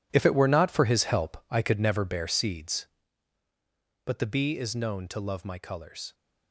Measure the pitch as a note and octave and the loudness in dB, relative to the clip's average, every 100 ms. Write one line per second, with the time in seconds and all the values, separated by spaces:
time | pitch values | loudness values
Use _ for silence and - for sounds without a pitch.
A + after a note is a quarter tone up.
0 | _ C#3 E3+ C#3 C3+ D3 F3+ - A2+ A#2 | _ 4 6 4 4 6 4 2 4 2
1 | - G2+ D#2+ - _ A#2 - G#2 G#2+ G#2 | 2 0 -2 -10 _ -2 0 2 2 0
2 | F#2+ F2+ E2 - A2 E2 D#2 - - _ | -2 -4 -2 -2 -2 -6 -8 -8 -10 _
3 | _ _ _ _ _ _ _ _ _ _ | _ _ _ _ _ _ _ _ _ _
4 | - B2+ A2+ C3+ C#3+ D3 A#2 A#2 A2+ G2 | -8 -4 -2 0 0 -2 -4 -4 -4 -4
5 | F#2 A2 G2+ F#2+ G2 F2+ - F2+ D#2 - | -6 -6 -4 -6 -6 -10 -8 -10 -10 -14
6 | - _ _ _ _ | -14 _ _ _ _